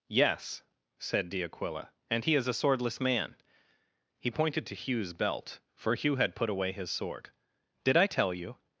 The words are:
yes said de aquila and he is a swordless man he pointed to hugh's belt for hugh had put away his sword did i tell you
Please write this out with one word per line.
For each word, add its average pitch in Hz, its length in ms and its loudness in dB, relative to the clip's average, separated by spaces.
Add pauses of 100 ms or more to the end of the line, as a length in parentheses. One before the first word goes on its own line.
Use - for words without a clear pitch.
yes 110 560 2 (340)
said 95 320 -2
de 92 140 -2
aquila 80 460 -6 (200)
and 117 160 0
he 156 100 4
is 127 120 2
a 123 60 0
swordless 123 460 0
man 123 360 0 (840)
he 123 120 -2
pointed 151 360 -2
to 104 80 -10
hugh's 107 380 -4
belt 85 460 -4 (160)
for 110 200 0
hugh 147 220 0
had 107 180 2
put 113 140 0
away 95 220 0
his 92 200 -6
sword - 400 -6 (520)
did 131 140 6
i 185 80 8
tell 101 280 0
you 90 240 -8 (240)